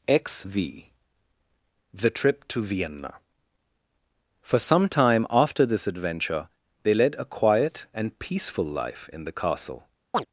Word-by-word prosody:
X - - +3
V. 95 -1 -6 1.0
THE 115 - +1
TRIP 140 +2 0
TO 120 - -3
VIENNA 90 -8 -6 1.3
For - - +1
some 180 +5 +5
time 120 -9 +4
after 140 +3 +4
this 110 -3 +2
adventure 90 -4 -3 0.4
they 105 - +4
led 120 +6 +3
a - - -6
quiet 110 +9 +1
and 110 0 -6
peaceful 190 - -2
life 75 0 -7
in 80 0 -13
the - - -9
castle. - - -4
110 Hz, 130 wpm, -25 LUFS, 95-140 Hz, 1.3 s, some